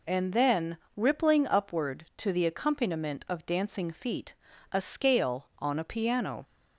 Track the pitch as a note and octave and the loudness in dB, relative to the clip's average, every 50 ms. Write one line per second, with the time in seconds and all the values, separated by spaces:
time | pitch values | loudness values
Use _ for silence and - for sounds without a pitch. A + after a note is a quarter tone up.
0 | _ D#3+ F#3 F#3 F#3 F#3 F#3 A#3 C4 C4+ A3 F3 E3 E3 E3 - _ _ _ G#3 | _ -2 -2 0 0 0 2 4 4 4 4 2 0 -2 -6 -8 _ _ _ 0
1 | G#3+ C4+ D4 - E4 D#4 D#4 D4+ C#4+ - - G3+ - - - E3 D3+ C#3 C3 D3+ | 2 2 2 4 4 4 6 4 4 4 2 2 2 0 -2 -2 -2 -2 -4 -6
2 | D#3+ - _ - - G#3+ F3 F3+ E3+ E3 E3 - - D4 D4+ - B3+ F#3+ E3+ D#3+ | -12 -18 _ -4 -4 0 2 2 2 2 0 0 0 0 0 0 0 -2 0 -2
3 | D#3 D3+ D3 - - - F#3 E3+ - - F3 F3+ G3 G#3 - - F3+ E3 E3 - | -2 -4 -4 -6 -4 -6 -6 -6 -2 -2 0 0 0 -2 -2 -4 -4 -4 -6 -6
4 | - B3 G3+ C#3 - - - _ _ - - - - _ - F#3+ F#3 - - - | -6 -4 -4 -4 -6 -10 -18 _ _ -20 -20 -20 -12 _ -4 -2 -2 -2 -4 0
5 | - C4+ C4 G#3+ D#3 B2+ B2 C3 - _ _ _ - D3 C#3+ D3+ D#3+ - - A3+ | 2 2 4 4 2 0 -2 -4 -8 _ _ _ -4 -2 -2 -2 -4 -6 -4 -2
6 | A3 A#3 B3 B3+ G#3+ D3 A#2+ - - _ _ _ _ _ _ | -2 0 0 0 -2 -4 -6 -8 -12 _ _ _ _ _ _